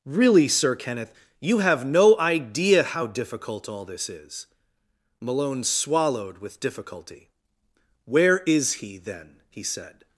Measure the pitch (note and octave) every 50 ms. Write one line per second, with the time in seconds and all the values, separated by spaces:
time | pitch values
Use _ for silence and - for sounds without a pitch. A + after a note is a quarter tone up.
0 | _ C3+ C#3+ G3 B3+ B3+ G#3+ F3 D3 B2+ - - D#3 C3+ B2 - - B2+ A#2+ A#2+
1 | A2+ - _ _ _ _ _ _ C3+ E3+ A#3+ G#3+ F#3+ F#3 D#3+ B2+ B2+ C3+ D3 F3
2 | - C#3+ A3 - E3 E3+ E3+ E3 C3+ A2 G#2 D3+ F3+ G3+ G3 F3 C3+ - - C3+
3 | B2+ A2 G2+ B2 A#2 - A#2+ G#2 - - A2 G2+ - - G#2+ G2+ G2 F#2 F#2 F2
4 | - - F#2 D#2 D2+ D2+ - - - _ _ _ _ _ _ _ _ _ _ _
5 | _ _ _ _ A2+ A#2+ B2+ C#3 C#3+ C#3 C3+ C3 A#2 - - - - C#3 D3+ D#3+
6 | D#3+ D3+ B2+ A2+ G2+ F#2+ F2+ F2+ G2+ G2 - _ - C3 - - G2+ - G2 F2
7 | E2 - E2 D2 _ _ _ _ _ _ _ _ _ _ _ _ _ _ _ _
8 | _ - A#2+ D#3 F3 F#3 F#3 F#3+ F#3 D#3+ D#3 D3+ C3+ - - - A2 G2+ G2 F#2
9 | F2+ G#2+ F#2+ E2+ D#2 D2 C#2 _ _ _ _ G#2+ G2 - - G2+ F2+ F2+ - _
10 | _ _ _